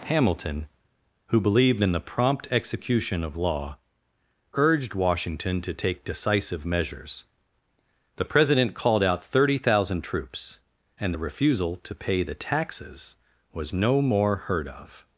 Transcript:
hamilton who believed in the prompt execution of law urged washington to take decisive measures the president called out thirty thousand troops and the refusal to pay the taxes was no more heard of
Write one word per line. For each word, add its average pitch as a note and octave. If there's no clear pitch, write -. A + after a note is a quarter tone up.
hamilton F2
who A2+
believed G#2+
in F#2+
the E2+
prompt C3
execution A#2
of D#2
law D2
urged C#3
washington F2+
to F2
take -
decisive G2
measures E2+
the -
president C3
called A2
out F2+
thirty C#3
thousand G2
troops -
and F#2
the D#2+
refusal F2+
to -
pay F#2
the D#2+
taxes -
was D#2
no A#2+
more G#2
heard E2
of -